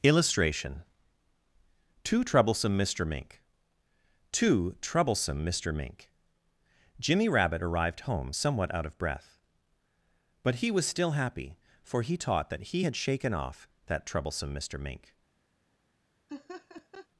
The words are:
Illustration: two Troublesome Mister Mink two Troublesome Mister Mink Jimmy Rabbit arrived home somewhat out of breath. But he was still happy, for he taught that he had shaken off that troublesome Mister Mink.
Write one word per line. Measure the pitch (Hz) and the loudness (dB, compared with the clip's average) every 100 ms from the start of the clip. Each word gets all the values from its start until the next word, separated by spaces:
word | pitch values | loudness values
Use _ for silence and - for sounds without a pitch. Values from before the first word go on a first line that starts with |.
Illustration: | 139 160 160 - 80 73 69 69 - _ _ _ _ _ _ _ _ _ _ _ | 8 6 4 4 2 2 -6 -10 -16 _ _ _ _ _ _ _ _ _ _ _
two | - 226 | 0 0
Troublesome | 254 135 110 110 107 | 4 4 4 2 2
Mister | 98 98 - | 2 0 0
Mink | 80 71 - - _ _ _ _ _ _ _ _ _ | -2 -4 -8 -20 _ _ _ _ _ _ _ _ _
two | - 233 117 87 - | 2 4 4 2 -4
Troublesome | - 165 147 104 - 69 | -2 0 2 0 -2 -2
Mister | 80 85 85 | -2 -2 -2
Mink | 78 67 - - _ _ _ _ _ _ _ _ - | -4 -6 -12 -20 _ _ _ _ _ _ _ _ -8
Jimmy | - 180 226 | 0 2 4
Rabbit | 127 90 82 | 4 4 2
arrived | 87 85 85 - | 0 2 0 -2
home | - 95 65 | -4 -4 -4
somewhat | - 147 123 87 | -2 -2 0 -2
out | 85 80 | -2 -4
of | - | -4
breath. | 85 67 - _ _ _ _ _ _ _ _ _ _ _ | -4 -4 -12 _ _ _ _ _ _ _ _ _ _ _
But | 127 123 | -2 0
he | 233 | 0
was | 196 - | 0 0
still | - 175 | 0 0
happy, | 147 127 - 67 - _ _ | 0 -2 -4 -12 -14 _ _
for | - 123 | -4 -2
he | 117 175 | -2 -4
taught | - 90 73 | 0 0 0
that | 78 101 | -8 -4
he | 175 | -2
had | 180 | 0
shaken | 117 - 135 131 | -2 -2 -2 0
off | 87 65 - - _ - | -2 -4 -8 -20 _ -6
that | 78 | -4
troublesome | - 82 73 - 71 | -2 -4 -4 -6 -6
Mister | 71 - 71 | -6 -8 -8
Mink. | 69 65 - _ _ _ _ _ _ _ _ _ _ _ _ 277 - 349 _ 339 _ 392 381 | -8 -10 -16 _ _ _ _ _ _ _ _ _ _ _ _ -16 -14 -16 _ -20 _ -20 -20